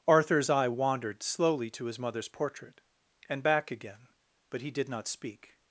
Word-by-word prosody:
Arthur's 160 -2 +6
eye 140 -3 +5
wandered 120 -4 -1
slowly 155 -9 +2
to 120 - -8
his 115 0 -6
mother's 115 -3 -4
portrait - - -7 0.5
and 135 -1 -4
back 155 -2 +3
again, 110 0 -12 0.4
but 125 - -6
he 150 +2 -7
did 140 -2 -3
not 115 -4 -6
speak. - - -8
130 Hz, 170 wpm, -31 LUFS, 115-150 Hz, 0.5 s, Arthur's